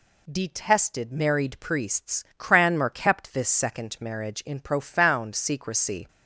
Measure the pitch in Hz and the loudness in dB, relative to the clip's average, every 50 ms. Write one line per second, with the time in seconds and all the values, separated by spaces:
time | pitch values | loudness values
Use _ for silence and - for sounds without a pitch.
0 | _ _ _ _ _ - 143 180 190 175 _ - - - 214 208 - - - 127 | _ _ _ _ _ -8 -4 -4 -4 -4 _ -12 4 4 4 4 4 -2 -4 -6
1 | 117 117 127 151 156 151 147 147 139 135 - - - - 165 147 113 98 - - | -6 -6 -2 0 2 2 2 2 0 -2 -4 -10 -4 -2 -2 -2 -2 -4 -6 -8
2 | _ - - - - _ _ _ - - 202 180 175 170 175 156 139 120 _ - | _ -6 -8 -8 -8 _ _ _ 0 4 6 6 6 6 4 2 0 0 _ 2
3 | - 202 190 - - - - 131 123 - - - - 117 - - 113 110 - _ | 2 2 2 2 -2 -6 -6 -4 -2 0 0 0 0 -2 -4 -6 -10 -10 -10 _
4 | 117 113 113 110 110 107 107 - - 143 147 135 _ - 147 143 139 - - 175 | -8 -6 -6 -6 -6 -6 -8 -8 -8 -8 -10 -10 _ -4 -4 -4 -4 -4 2 4
5 | 175 170 147 123 113 110 101 - - - 147 131 - - 110 - - - 101 87 | 4 4 4 0 -4 -6 -8 -6 -4 -4 -4 -4 -4 -6 -4 -4 -4 -4 -6 -8
6 | 82 - _ _ _ | -10 -14 _ _ _